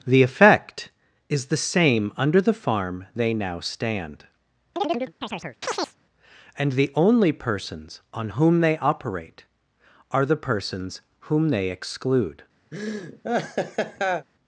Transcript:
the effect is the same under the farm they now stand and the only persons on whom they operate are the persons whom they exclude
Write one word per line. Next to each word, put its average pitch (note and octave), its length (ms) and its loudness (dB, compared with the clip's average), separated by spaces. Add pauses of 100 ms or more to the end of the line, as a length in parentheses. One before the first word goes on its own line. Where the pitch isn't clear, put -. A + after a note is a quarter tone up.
the B2+ 180 6
effect - 640 4 (400)
is C3+ 160 -4
the D#3 120 -2
same A#2+ 600 2
under D3+ 240 4
the G#3 140 2
farm F#2 500 -4 (100)
they A2+ 200 0
now F#2 240 -4
stand F2+ 680 -8 (2250)
and C#3+ 140 0
the C#3 240 0
only F#3+ 380 4
persons F2+ 680 -8 (120)
on A2+ 160 -6
whom D#3+ 340 2
they D#3+ 160 2
operate G#2 680 -4 (680)
are C3+ 160 2
the D3+ 100 2
persons F#2+ 640 -6 (200)
whom D#3 280 0
they G2 220 0
exclude G#2+ 720 -4 (2000)